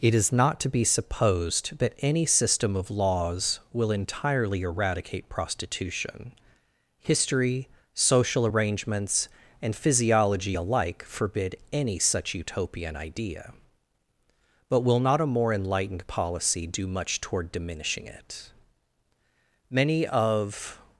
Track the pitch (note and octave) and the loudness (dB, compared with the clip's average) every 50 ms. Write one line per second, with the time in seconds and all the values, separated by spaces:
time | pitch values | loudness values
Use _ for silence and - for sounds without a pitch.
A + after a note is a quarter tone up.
0 | - A#2 A2+ A2+ G2+ - B2+ B2 B2+ D3 - - - C3+ - A#2+ A2+ - - - | 4 6 4 4 4 4 4 4 4 4 2 0 -4 0 0 2 2 2 2 0
1 | - - - - A#2+ G#2 F#2 F2 E2+ E2 - - - - - - B2+ A#2+ - - | -2 -4 -2 2 4 4 4 2 0 -2 -2 -4 -4 -6 -2 -2 -2 -2 -2 -2
2 | - C#3 D#3 E3 E3 - - - B2 G#2 - - - G2+ G2 F#2+ F#2 - G2+ G2+ | 0 0 2 2 2 2 4 2 4 2 2 2 2 0 0 -2 -2 -2 -2 0
3 | G2 F#2+ F#2 F2+ E2+ E2+ F2 F#2 - - - - - _ - A#2+ A2+ G#2+ G#2+ G2+ | 2 2 2 2 0 -2 -2 -2 -2 -4 -4 -4 -8 _ -2 -2 0 0 0 -2
4 | G2 - - - - C#3+ C#3 C3 A2+ G2 G2 F#2 F#2 F2 E2+ G2 G#2 F#2+ F2+ F2 | -2 -4 -6 -4 -2 0 2 2 0 0 0 -2 -2 -4 -2 0 0 0 0 -2
5 | - - - F#2 - _ - - E2 - - - F2 - - - F#2+ F2 - - | -6 -8 -8 -10 -8 _ -6 -6 -4 -4 -6 -8 -6 -8 -6 -6 -6 -6 -6 -6
6 | - - - - - B2 - _ _ _ _ _ _ _ _ _ _ _ _ _ | -8 -8 -10 -12 -16 -16 -18 _ _ _ _ _ _ _ _ _ _ _ _ _
7 | - - D#3 - - - C#3+ C3 B2+ B2 B2+ C3 C3+ _ - _ _ _ _ - | -2 0 0 2 2 0 0 2 2 0 0 -2 -6 _ -18 _ _ _ _ 0
8 | - - C3+ B2+ A#2+ - - C3+ A#2+ A2 G#2 A2 A2 G#2 G#2 G2 - A2+ G#2+ G2+ | 2 6 6 6 4 4 2 2 2 4 2 2 2 2 0 -2 -2 -4 -4 -4
9 | G2+ G2+ - - - - - - - - _ _ - A2 G#2 - - D#3+ C3+ A#2 | -2 -2 -2 -2 -2 -4 -12 -20 -20 -20 _ _ -4 -4 -4 0 2 2 4 4
10 | A#2+ A2+ A2 A2 G#2+ G2+ G2+ F#2+ F#2 G2 F#2 F2 E2+ F#2+ B2 B2 E2+ F2 F2 _ | 4 4 6 6 6 4 2 0 -2 -2 -2 -2 -2 0 0 0 0 -2 -4 _
11 | - - - - A#2 G2 - A2 F#2+ F#2 - - - - - D3 C#3+ A#2+ F#2+ E2+ | -16 -14 -4 -4 -4 -2 -2 -4 -4 -4 -6 -10 -10 -6 -4 -2 -2 -2 -2 0
12 | - - - F2+ - - - F#2 E2 - - - F#2 - - F#2 E2+ D#2+ D2+ D2 | 0 0 0 0 -4 -4 -8 -6 -8 -6 -4 -4 -6 -4 -6 -8 -8 -8 -8 -8
13 | D#2 E2 - - A2+ G2 D#2 - - - - - _ _ _ _ _ _ _ _ | -10 -10 -8 -6 -6 -6 -8 -10 -14 -16 -20 -20 _ _ _ _ _ _ _ _
14 | _ _ _ _ _ _ _ _ _ _ _ _ _ _ - B2 B2 B2 A#2+ B2 | _ _ _ _ _ _ _ _ _ _ _ _ _ _ 2 4 4 6 4 6
15 | B2+ C3 C#3 D#3 D#3+ C#3+ A#2+ A#2 A#2 A2+ A2 G2+ F#2+ F#2+ F#2+ F#2+ G2 G#2 F#2+ F2 | 6 4 4 4 2 2 2 2 2 2 2 0 0 0 0 0 0 -2 -4 -8
16 | - - - - F2+ F2 F2 E2 - - - F2+ E2+ E2+ F2+ - F#2+ F#2 F#2 F#2 | -8 -6 -4 -2 -2 -2 -2 -2 -2 -2 -2 -2 -4 -6 -4 -4 -4 -2 -2 -4
17 | F2+ - - - - - - F#2 E2+ E2 - F2+ E2+ E2+ E2+ D2+ D2+ - - - | -4 -4 -6 -6 -4 -4 -4 -4 -4 -4 -6 -6 -6 -6 -8 -8 -6 -6 -6 -6
18 | - - - - - _ - - - - - - _ _ _ _ _ _ _ _ | -8 -14 -16 -18 -18 _ -16 -16 -16 -18 -20 -20 _ _ _ _ _ _ _ _
19 | _ _ _ _ _ _ _ _ _ _ _ _ _ _ C3 B2+ C#3 D3+ D#3+ D#3+ | _ _ _ _ _ _ _ _ _ _ _ _ _ _ 0 2 2 4 2 2
20 | D#3+ - - A#2+ A2+ A2+ G#2+ G#2+ G#2 G2+ G#2 - - - - - - _ _ | 0 2 2 2 2 4 2 2 0 -2 -6 -10 -12 -14 -14 -18 -20 _ _